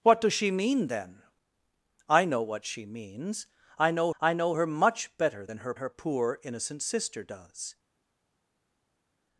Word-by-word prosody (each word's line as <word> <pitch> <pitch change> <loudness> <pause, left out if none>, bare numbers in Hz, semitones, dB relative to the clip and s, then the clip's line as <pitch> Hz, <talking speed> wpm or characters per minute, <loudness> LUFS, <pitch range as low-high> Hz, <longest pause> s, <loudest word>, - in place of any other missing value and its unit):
What 230 -1 +9
does 215 -2 +3
she 205 - +3
mean, 220 +6 +1
then?'' 90 -1 -7 0.9
I 160 +4 +8
know 140 -9 0
what 110 -2 -6
she 115 -3 -7
means. 115 - -8 0.3
I 160 +1 +5
know 165 0 +1
I 160 +1 +4
know 170 0 +1
her; 165 +1 +2
much 195 +10 +2
better 145 - -1
than 110 +1 -11
her 125 +2 -6
her 130 -1 -7
poor 130 -6 -2
innocent 140 +3 -5
sister 230 0 -2
does. - - -11
155 Hz, 155 wpm, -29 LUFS, 115-190 Hz, 0.9 s, What